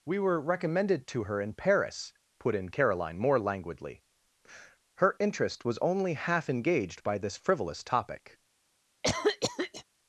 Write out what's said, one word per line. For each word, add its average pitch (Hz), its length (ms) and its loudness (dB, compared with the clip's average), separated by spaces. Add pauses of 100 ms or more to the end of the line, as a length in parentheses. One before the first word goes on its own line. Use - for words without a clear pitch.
"We 180 140 -2
were 185 240 2
recommended 175 680 0
to 113 160 -2
her 101 140 0
in 104 140 -2
Paris," - 580 0 (280)
put 110 160 0
in 92 140 -4
Caroline, 87 500 0
more 135 180 4
languidly. 87 640 -4 (960)
Her 190 240 4
interest 202 440 0
was 120 140 0
only 185 380 0
half 170 340 -2
engaged 123 540 0
by 104 160 0
this 98 180 -4
frivolous 104 460 -2
topic. - 560 -4 (1700)